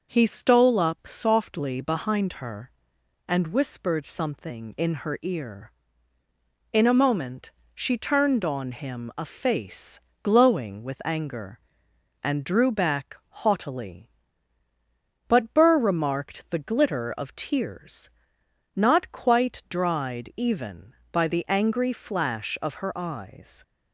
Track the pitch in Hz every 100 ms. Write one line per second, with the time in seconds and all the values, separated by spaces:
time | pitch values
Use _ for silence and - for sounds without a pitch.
0 | _ 240 226 - - 240 254 226 165 165
1 | - - 220 220 - - 143 127 131 160
2 | - 208 190 - 123 104 123 _ _ _
3 | _ _ - 180 160 208 285 - 180 160
4 | 147 - 156 147 165 117 110 - 165 147
5 | 156 143 190 175 123 98 110 _ _ _
6 | _ _ _ _ _ _ _ 220 233 247
7 | 269 208 127 127 - _ _ - - 247
8 | - 285 285 254 175 139 131 123 139 123
9 | 117 - 156 - 254 175 95 - - -
10 | _ _ - 226 254 180 110 101 120 135
11 | - 160 151 120 98 110 _ _ _ _
12 | _ _ 139 143 139 196 254 214 170 143
13 | - - _ - 226 196 - 131 101 90
14 | 113 _ _ _ _ _ _ _ _ _
15 | _ _ _ 240 233 302 330 320 226 170
16 | 147 139 143 - - 165 - 226 294 135
17 | 117 - 135 - - 285 151 95 - -
18 | - _ _ _ _ _ _ - 214 330
19 | - - - 240 254 - _ 180 180 160
20 | 135 120 117 - 240 185 110 85 98 _
21 | _ 170 165 170 - 196 220 226 254 240
22 | - 190 143 113 - - 147 - 196 -
23 | 175 131 92 - - - _ _ _